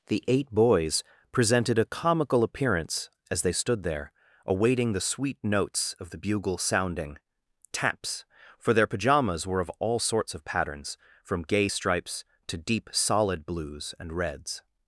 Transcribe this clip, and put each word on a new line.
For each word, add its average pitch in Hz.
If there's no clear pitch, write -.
The -
eight 135
boys 101
presented 120
a 110
comical 156
appearance 104
as 90
they 92
stood 107
there, 73
awaiting 117
the 92
sweet -
notes 101
of 90
the 92
bugle 98
sounding 85
"taps;" -
for -
their 110
pajamas 110
were 92
of 87
all 113
sorts -
of 78
patterns, 73
from 87
gay 101
stripes -
to -
deep 104
solid 98
blues 76
and 82
reds. 78